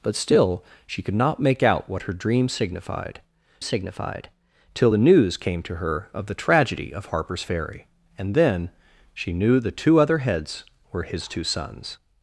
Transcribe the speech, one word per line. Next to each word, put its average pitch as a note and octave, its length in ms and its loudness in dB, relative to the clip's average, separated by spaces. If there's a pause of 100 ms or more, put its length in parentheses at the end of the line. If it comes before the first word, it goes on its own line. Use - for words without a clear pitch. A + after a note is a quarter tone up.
But G#2+ 120 -4
still G#2+ 480 2 (220)
she - 160 -10
could F#2+ 140 -4
not B2+ 240 0
make C3+ 220 2
out G#2+ 280 2
what F#2+ 140 -6
her G2+ 100 -6
dream A#2+ 360 0
signified - 720 -8 (400)
signified, F#2+ 680 -6 (440)
till A#2+ 160 6
the G#2+ 100 6
news B2 380 6
came F2 280 -4
to F2+ 120 -8
her D#2+ 380 -4
of G#2 120 -8
the G#2 80 -6
tragedy C#3 600 2
of F2 120 -10
Harper's F2 360 -6
Ferry, - 440 -6 (320)
and G2+ 160 -4
then G#2 360 2 (440)
she - 180 -8
knew A2 280 4
the A2 120 -4
two D#3+ 280 4
other D#3 180 2
heads G2 460 -4 (280)
were E2+ 120 -4
his - 240 -8
two - 160 -6
sons. - 540 -8 (240)